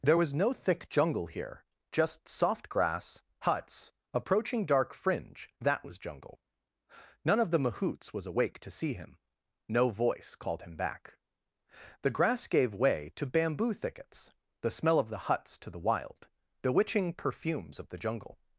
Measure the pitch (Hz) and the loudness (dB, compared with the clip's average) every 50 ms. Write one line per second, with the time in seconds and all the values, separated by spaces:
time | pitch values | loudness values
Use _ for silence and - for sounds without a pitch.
0 | - 135 165 175 170 143 139 147 190 240 277 - - 190 170 - - _ - 147 | 6 6 6 6 4 2 2 2 2 2 0 0 0 0 0 0 -2 _ 2 2
1 | 156 175 139 101 87 85 - 92 69 53 - - _ _ _ _ _ _ - 156 | 4 4 2 0 -2 -4 -6 -6 -6 -6 -8 -14 _ _ _ _ _ _ 2 2
2 | 156 156 - - _ - - - 175 180 220 - - - - 101 90 82 82 87 | 2 2 0 -12 _ -12 0 2 2 2 2 -4 -8 -2 2 2 2 2 2 -4
3 | - - - - _ _ _ _ - 180 147 87 - - - - - - _ _ | -6 -10 -14 -14 _ _ _ _ 0 0 0 0 -2 -10 -14 -14 -14 -14 _ _
4 | _ _ - 127 - - 185 214 220 - - 226 196 139 143 135 127 - - - | _ _ -4 -4 2 2 2 2 2 0 -2 -2 2 4 4 4 4 2 -4 -2
5 | - 185 180 95 62 - - - - - _ _ 117 139 143 - - - - - | 0 0 0 0 -4 -10 -16 -18 -20 -20 _ _ 0 0 0 0 -4 -12 -14 -10
6 | - 85 73 69 - - - _ _ _ _ _ _ _ _ _ _ _ - - | -10 -10 -10 -10 -14 -16 -18 _ _ _ _ _ _ _ _ _ _ _ -20 -20
7 | - - _ _ _ 143 196 233 233 175 165 151 135 123 107 - 196 160 - - | -20 -20 _ _ _ 2 2 2 2 2 2 2 2 0 0 0 -2 -2 -2 -4
8 | - - - 101 87 92 85 117 123 101 _ - - 95 - - 165 151 120 92 | -10 -8 -8 -6 -6 -2 0 2 0 0 _ -10 -12 -12 -6 -4 -4 -4 -4 -6
9 | 82 78 76 _ _ _ _ _ _ _ _ _ _ - 110 120 127 123 101 101 | -10 -14 -16 _ _ _ _ _ _ _ _ _ _ 0 2 2 2 2 2 2
10 | 120 120 - - - - - _ - 95 85 80 - 87 82 78 92 73 60 - | 2 2 2 0 -8 -16 -14 _ -4 -4 -4 -4 -6 -12 -6 -4 -4 -4 -4 -8
11 | _ - - _ _ _ _ _ _ _ _ _ _ _ - - - - - _ | _ -20 -20 _ _ _ _ _ _ _ _ _ _ _ -20 -20 -20 -20 -20 _
12 | - 139 113 - 165 208 247 233 - - - 151 131 113 104 98 127 135 98 78 | -2 -2 2 2 2 2 2 -2 -2 2 4 4 4 4 2 2 2 2 2 2
13 | 76 78 _ - 156 131 131 160 165 165 156 143 220 240 208 - - 98 - - | -4 -10 _ -6 -6 0 2 2 2 2 0 0 -2 -2 -2 -2 -4 -6 -6 -8
14 | - _ - - - - _ _ _ _ _ _ - 113 - - - 160 165 151 | -18 _ -16 -16 -16 -18 _ _ _ _ _ _ -2 -2 -2 2 2 4 4 4
15 | 120 110 107 95 - - 143 - _ - - - - - 85 87 85 107 113 85 | 2 0 -6 -8 0 0 -2 -2 _ -12 -14 -12 -12 -12 -10 -2 0 0 0 0
16 | 64 50 - _ - _ _ _ _ _ _ _ - 127 127 175 214 - - 214 | -2 -8 -14 _ -20 _ _ _ _ _ _ _ -2 2 2 2 2 2 0 0
17 | 185 175 170 - - 139 - - - 156 165 120 82 87 - - 90 - - 87 | 0 0 -4 -2 -4 -4 -4 -2 -4 -4 -4 -4 -6 -10 -12 -12 -12 -10 -10 -6
18 | - 110 117 110 - - - _ _ _ _ | -4 -4 -4 -4 -8 -12 -18 _ _ _ _